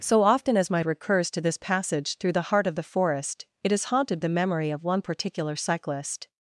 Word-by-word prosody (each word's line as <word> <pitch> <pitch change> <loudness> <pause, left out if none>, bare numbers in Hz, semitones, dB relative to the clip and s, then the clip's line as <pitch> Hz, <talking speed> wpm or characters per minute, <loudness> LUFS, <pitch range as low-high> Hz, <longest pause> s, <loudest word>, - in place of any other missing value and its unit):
So 220 -2 +5
often 245 +3 +5
as 185 -1 +2
my 170 -1 +2
recurs 170 +3 +1
to 170 - -4
this 165 -1 0
passage 185 -6 -1
through 185 -3 0
the 175 -2 -1
heart 205 -1 +4
of 185 - 0
the 175 - -4
Forest 160 -5 -1 0.2
it 195 - +1
is 205 0 +2
haunted 250 - +1
the 170 - -2
memory 170 -3 0
of 150 +2 -7
one 185 +2 +1
particular 170 -3 -4
cyclist. 150 -3 -3
175 Hz, 215 wpm, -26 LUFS, 160-195 Hz, 0.2 s, So